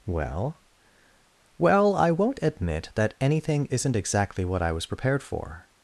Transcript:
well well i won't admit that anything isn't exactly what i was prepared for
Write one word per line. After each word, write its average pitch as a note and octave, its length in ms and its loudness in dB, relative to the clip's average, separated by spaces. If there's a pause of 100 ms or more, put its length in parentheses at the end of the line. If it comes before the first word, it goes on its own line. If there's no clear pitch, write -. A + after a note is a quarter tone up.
well E2+ 520 -4 (1000)
well G3 380 4
i E3+ 160 4
won't G3+ 300 0
admit E2+ 540 -2
that G#2+ 240 0
anything D3 480 0
isn't B2+ 300 0
exactly G2+ 500 0
what F2+ 160 -2
i E2 100 0
was E2 140 -4
prepared C3+ 360 -2
for - 480 -10 (140)